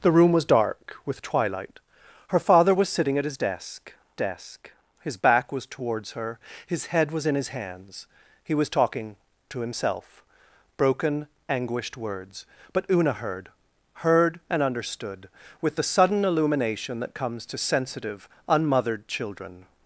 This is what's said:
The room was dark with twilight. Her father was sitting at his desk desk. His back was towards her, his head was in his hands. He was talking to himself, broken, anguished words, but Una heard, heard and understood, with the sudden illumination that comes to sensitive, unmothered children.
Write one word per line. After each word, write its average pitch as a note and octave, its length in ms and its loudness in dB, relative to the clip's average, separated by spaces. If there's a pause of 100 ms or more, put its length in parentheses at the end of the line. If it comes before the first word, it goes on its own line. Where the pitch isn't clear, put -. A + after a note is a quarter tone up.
The F3+ 100 4
room E3+ 200 6
was E3 140 2
dark G#2+ 500 2 (100)
with C#3 160 -6
twilight. G2+ 580 -2 (500)
Her F3+ 100 2
father F3+ 340 6
was F#3+ 160 2
sitting C#3+ 280 0
at C#3+ 80 -2
his C#3 120 -8
desk - 560 -8 (220)
desk. - 560 -8 (340)
His B2 140 -8
back B2 340 4
was C3 140 -6
towards A#2 460 -8
her, A2+ 280 -8 (280)
his E3+ 200 -6
head D#3 240 0
was D#3+ 140 -6
in D3 100 2
his C#3 140 -2
hands. F#2+ 580 -12 (360)
He D#3+ 100 -4
was D3 160 0
talking A2+ 460 0 (340)
to B2+ 120 -8
himself, A#2 600 -6 (540)
broken, D3 500 0 (220)
anguished B2 480 -4
words, G2 480 -10 (280)
but F#3 180 0
Una E3+ 220 4
heard, F#2+ 360 -8 (520)
heard E3 380 4 (100)
and D#3+ 120 0
understood, A2+ 680 -6 (320)
with D#3 160 -2
the D#3+ 60 -2
sudden G3 420 4
illumination C#3+ 720 0
that - 160 -8
comes A#2 320 -6
to C3+ 100 -10
sensitive, A#2 680 -4 (200)
unmothered C3 600 2
children. F#2 600 -10 (180)